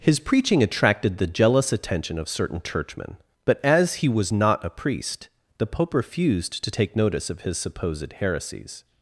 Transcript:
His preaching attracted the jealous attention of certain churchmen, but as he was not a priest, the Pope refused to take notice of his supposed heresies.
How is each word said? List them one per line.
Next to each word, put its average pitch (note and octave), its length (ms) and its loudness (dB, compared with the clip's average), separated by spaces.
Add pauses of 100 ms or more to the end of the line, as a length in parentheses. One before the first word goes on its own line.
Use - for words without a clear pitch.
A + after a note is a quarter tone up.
His D3 180 4
preaching A#3+ 440 4
attracted G#2 560 2
the F#2+ 80 0
jealous A#2 440 4
attention F2 460 -4
of D#2 100 -6
certain - 360 -4
churchmen, - 540 -8 (280)
but - 180 2
as E3 380 2
he D3 80 2
was A2 240 2
not G#2+ 320 2
a F2 60 -4
priest, - 580 -6 (300)
the A#2 80 0
Pope - 280 -2
refused B2+ 680 0
to - 80 -6
take - 260 -2
notice G#2 340 0
of E2+ 120 -8
his F2+ 160 -4
supposed D#2 540 -6
heresies. - 720 -6 (180)